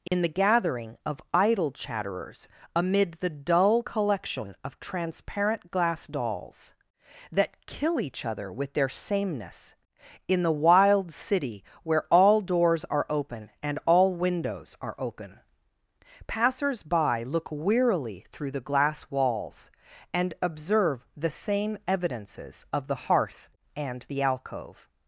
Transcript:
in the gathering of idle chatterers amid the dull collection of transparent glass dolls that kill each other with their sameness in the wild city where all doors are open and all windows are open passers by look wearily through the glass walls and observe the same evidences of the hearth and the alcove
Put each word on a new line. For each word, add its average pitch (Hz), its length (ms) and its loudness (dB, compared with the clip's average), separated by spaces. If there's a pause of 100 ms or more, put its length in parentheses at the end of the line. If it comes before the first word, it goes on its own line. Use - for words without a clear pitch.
in 180 200 0
the 160 120 -2
gathering 180 680 0
of 147 160 -4 (100)
idle 196 400 2
chatterers 104 760 -6 (280)
amid 185 400 2
the 180 140 -4
dull 175 540 4
collection 202 840 -2
of - 160 -10
transparent 202 960 -4
glass 170 340 0
dolls 120 680 -6 (580)
that - 340 -2
kill 311 340 -2
each - 240 -6
other 104 280 -6
with 135 220 -6
their 139 140 2
sameness 175 840 -4 (540)
in 180 160 2
the 165 80 2
wild 180 580 6
city 123 540 -2 (180)
where 156 300 0
all 202 280 8
doors 170 440 2
are 147 260 -2
open 127 400 -4 (100)
and 147 260 -4
all 180 280 6
windows 165 680 -2
are 117 180 -6
open 110 420 -8 (880)
passers 254 560 0
by 143 400 2
look 156 260 -2
wearily 160 760 0
through 139 240 -6
the 131 100 -6
glass 143 480 0
walls 120 600 -2 (440)
and 180 260 0
observe 160 680 0 (100)
the 156 140 -2
same 208 460 -2 (100)
evidences 131 840 -4
of 139 140 -2
the 139 240 -4
hearth 135 400 0 (240)
and 131 280 -6
the 135 200 -4
alcove 117 680 -4 (180)